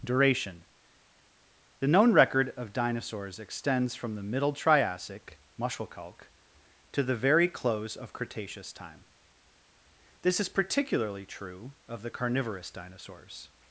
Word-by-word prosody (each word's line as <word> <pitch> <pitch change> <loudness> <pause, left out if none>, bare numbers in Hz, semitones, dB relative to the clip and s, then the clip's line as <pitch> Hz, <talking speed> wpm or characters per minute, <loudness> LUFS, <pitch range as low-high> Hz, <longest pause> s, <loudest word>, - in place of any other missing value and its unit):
Duration. 125 -9 +2 1.2
The 135 - +2
known 210 +8 +7
record 135 0 +6
of 125 -5 -9
dinosaurs 110 -4 -4
extends 125 +3 -2
from 115 -3 -6
the 105 - -8
Middle 135 +8 -1
Triassic 140 - +1 0.2
(Muschelkalk) - - -7 0.6
to 140 - +1
the 130 -1 -1
very 155 +9 +5
close 110 -8 -3
of - - -13
Cretaceous - - -8
time. - - -16 1.2
This 180 +1 +2
is 205 - 0
particularly 185 - -1
true 95 +6 -12 0.2
of 115 -2 -9
the 120 - -7
carnivorous 120 -6 -3
dinosaurs 90 +1 -14
125 Hz, 120 wpm, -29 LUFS, 105-140 Hz, 1.2 s, known